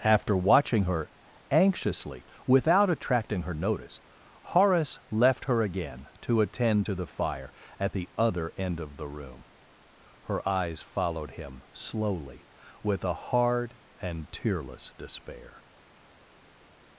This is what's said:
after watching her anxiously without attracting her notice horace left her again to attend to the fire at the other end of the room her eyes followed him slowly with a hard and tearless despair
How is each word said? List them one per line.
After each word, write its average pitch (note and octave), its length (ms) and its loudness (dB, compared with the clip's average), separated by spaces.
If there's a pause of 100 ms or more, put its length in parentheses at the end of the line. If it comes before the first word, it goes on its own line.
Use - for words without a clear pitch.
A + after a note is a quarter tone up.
after G#2+ 320 4
watching G2+ 500 4
her E2+ 260 -2 (400)
anxiously C3 720 0 (220)
without E3 420 6
attracting A2+ 540 0
her F2 100 -4
notice F#2 480 -4 (440)
horace F3+ 540 2 (120)
left A#2+ 340 4
her A#2+ 160 2
again E2 460 -4 (140)
to A2+ 200 2
attend G#2+ 460 2
to G#2 100 -2
the F2 120 -4
fire C#2+ 440 -4 (280)
at G2 160 -2
the F2+ 240 -4
other F2 400 0
end F2+ 220 -2
of D2+ 180 -8
the D2 120 -8
room C#2 360 -12 (760)
her - 240 -2
eyes F2+ 360 -2
followed E2 480 -2
him C2+ 320 -12 (100)
slowly F#2 760 -4 (360)
with G2+ 200 0
a F2 120 0
hard A#2+ 640 0 (220)
and E2 320 -6
tearless D2 680 -4
despair - 640 -14 (1400)